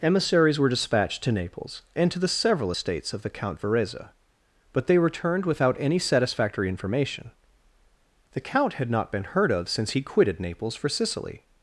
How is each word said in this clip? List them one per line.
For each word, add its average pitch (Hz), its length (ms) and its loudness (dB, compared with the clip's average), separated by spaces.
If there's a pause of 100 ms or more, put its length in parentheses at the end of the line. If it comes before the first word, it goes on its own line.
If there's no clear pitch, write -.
Emissaries 165 560 4
were 139 120 4
dispatched 113 540 0
to 123 80 2
Naples, - 520 -4 (120)
and 175 160 4
to - 60 -6
the 180 100 0
several 160 440 2
estates 87 440 -4
of 104 100 -8
the 107 80 -4
Count 92 300 -6
Vereza, 110 520 -2 (580)
but 131 160 -2
they 180 100 6
returned 170 480 0
without 139 360 2
any 147 180 2
satisfactory 117 720 0
information. 113 640 -4 (1000)
The 135 80 -6
count 262 340 -2
had 120 160 -4
not 110 200 0
been 98 140 -4
heard 185 260 0
of 87 180 0
since - 220 -4
he 135 100 0
quitted 117 380 2
Naples 92 380 -6
for 147 120 -4
Sicily. - 580 -6 (160)